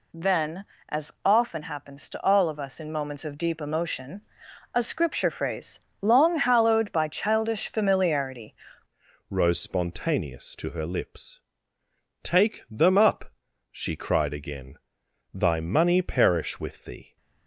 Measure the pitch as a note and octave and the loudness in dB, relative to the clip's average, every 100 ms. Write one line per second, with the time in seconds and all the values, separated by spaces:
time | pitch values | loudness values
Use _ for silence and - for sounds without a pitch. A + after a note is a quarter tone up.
0 | _ E3 F3+ F3+ D3+ F3 - - - D#3 | _ -4 0 2 0 -4 -12 -20 -6 -6
1 | D3+ _ G3 A3 A#3 D#3+ D#3 D3 - C#3 | -6 _ 4 4 4 -6 -8 -10 -10 -12
2 | - - F#3+ G3+ E3+ D3+ C3+ - D#3 D#3 | -10 -2 2 4 4 -2 -8 -6 -4 -4
3 | D3 C#3+ D3+ C#3+ E3+ D#3+ D3 D#3 E3+ - | -4 -4 -6 -2 -4 -2 -2 -2 -2 -6
4 | C3 G3 _ _ - - - A#3+ A#3 - | -8 -12 _ _ -20 -20 -4 0 0 0
5 | E4 - F3 - C3+ A2 - - _ _ | 0 2 -2 0 -4 -4 -8 -10 _ _
6 | G#3 B3 E4 E4 B3 A#3+ A3+ A3 G#3+ E3 | 2 4 4 2 2 4 4 2 0 -2
7 | D#3 - G#3 A3 A3 A3 - - G3+ F#3+ | -2 -2 0 0 0 -2 -4 -2 2 2
8 | F3+ D3 C3+ B2+ A2 _ - - _ _ | 2 0 -2 -8 -16 _ -20 -20 _ _
9 | _ _ _ F#2+ F2 F2 - F#2 F2 - | _ _ _ 2 2 2 -2 -2 -2 -2
10 | - C#3+ D2 B1+ - - D#2 D#2+ D#2 F2+ | -2 -2 -2 -8 -14 -8 -6 -4 -2 -4
11 | - - - - _ _ _ _ _ _ | -6 -12 -14 -16 _ _ _ _ _ _
12 | _ _ - - A3 - - A2 F3 F#3 | _ _ 0 2 2 -2 -16 2 4 6
13 | G#3+ - - _ _ _ _ - - D#2 | 4 2 -14 _ _ _ _ -8 -6 -6
14 | - F2 D2 D2 D2 C#2+ C2 C#2 _ _ | 0 2 2 -4 -6 -8 -10 -18 _ _
15 | _ _ _ G2 F#2 E2 D#2+ B2 F3 F3+ | _ _ _ 0 2 2 0 2 4 2
16 | F3+ - G#2 F2 - - D2+ - - A#1+ | 0 2 4 4 -2 -6 -8 -8 -12 -12
17 | - _ _ _ | -14 _ _ _